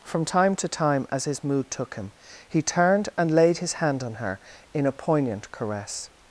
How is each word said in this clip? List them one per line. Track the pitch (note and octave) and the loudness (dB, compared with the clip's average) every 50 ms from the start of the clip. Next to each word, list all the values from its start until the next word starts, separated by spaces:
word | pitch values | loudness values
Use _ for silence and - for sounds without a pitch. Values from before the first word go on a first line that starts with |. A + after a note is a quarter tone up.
| _ | _
From | - - E3 D#3+ | -4 -4 -2 -2
time | - - F3+ F#3 G3 G3 | 2 2 4 4 4 2
to | - - | 0 -4
time, | E3+ - - E3 D3 C#3+ C#3 B2+ - | -6 -2 0 2 2 2 2 0 -2
as | - C3+ - | -4 -4 -2
his | D#3 C#3 - - | -4 -6 -4 -2
mood | C#3 C#3 C#3 C3 - | 0 0 0 0 -2
took | - - B2+ - - | -6 -8 -8 -8 -8
him, | A#2 G2 G2+ - _ - - - - - | -10 -10 -12 -12 _ -20 -20 -20 -20 -16
he | _ - D#3+ | _ -2 0
turned | D3+ - - F3 F3 F3+ G3 G3+ G#3 - - | 0 0 2 2 4 4 4 2 0 -2 -2
and | - E3+ E3 | 0 0 4
laid | D#3 E3 E3 E3+ F3 E3+ | 6 6 6 6 4 0
his | F3+ E3+ - | -4 -6 -4
hand | - E3 D3+ C#3 C3 B2+ | -2 0 0 0 -2 -4
on | A#2 A2 | -8 -8
her | G#2+ A#2+ G2 F#2+ - - - - - - - - | -6 -4 -4 -6 -6 -10 -20 -20 -20 -20 -6 -4
in | D3+ C#3 | 0 0
a | C#3 | 0
poignant | C3 - - - D#3 D3+ C#3 B2 G2+ G#2 - - | -2 -2 0 2 2 2 2 0 -2 -6 -8 -14
caress. | - - A#2+ G#2 G#2 G2+ G2 - - - - - _ _ - _ | -8 -6 -4 -4 -4 -6 -6 -8 -10 -12 -12 -14 _ _ -20 _